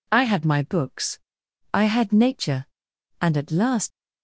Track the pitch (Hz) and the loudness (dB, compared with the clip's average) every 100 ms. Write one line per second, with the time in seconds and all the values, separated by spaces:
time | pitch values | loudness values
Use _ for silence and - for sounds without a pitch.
0 | _ 226 254 196 156 143 143 180 131 - | _ 0 2 0 2 0 0 -4 -4 -8
1 | - - _ _ _ _ _ 196 214 226 | -10 -10 _ _ _ _ _ 0 0 0
2 | 214 208 247 262 - 135 - _ _ _ | 2 2 2 0 -4 -6 -8 _ _ _
3 | _ _ 170 147 151 160 240 240 - _ | _ _ 0 0 -2 -2 0 -2 -6 _
4 | _ _ | _ _